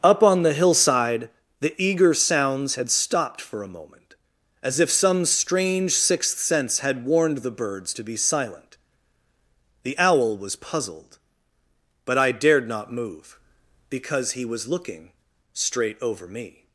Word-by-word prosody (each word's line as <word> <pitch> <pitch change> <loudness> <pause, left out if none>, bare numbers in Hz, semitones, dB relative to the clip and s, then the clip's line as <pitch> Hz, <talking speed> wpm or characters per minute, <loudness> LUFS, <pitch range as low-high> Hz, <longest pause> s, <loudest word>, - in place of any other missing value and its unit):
Up 205 +1 +6
on 190 -4 +6
the 160 -2 +3
hillside 125 -9 +3 0.3
the 150 +2 -3
eager 185 -2 +3
sounds 140 -3 +1
had 125 - -6
stopped - - 0
for 105 - -11
a 100 - -12
moment, 90 -3 -21 0.5
as 130 +4 -2
if 170 - +3
some 185 -2 +3
strange 185 +1 +1
sixth 180 -2 +2
sense 145 -10 0
had 135 -3 -4
warned 160 -1 +1
the 125 -1 -7
birds 100 -4 -7
to 115 - -11
be 115 +1 -10
silent. 105 - -2 1.1
The 130 +5 -7
owl 125 - +3
was 100 -1 -8
puzzled; 80 - -9 0.9
but 130 +1 -1
I 135 -1 +3
dared 145 -3 +3
not 110 0 -9
move, 115 -9 -11 0.5
because 130 -1 -4
he 125 -1 -8
was 115 0 -7
looking 140 - -8 0.4
straight 110 0 -2
over 110 -6 -6
me. 115 +6 -15
135 Hz, 145 wpm, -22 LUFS, 115-170 Hz, 1.1 s, Up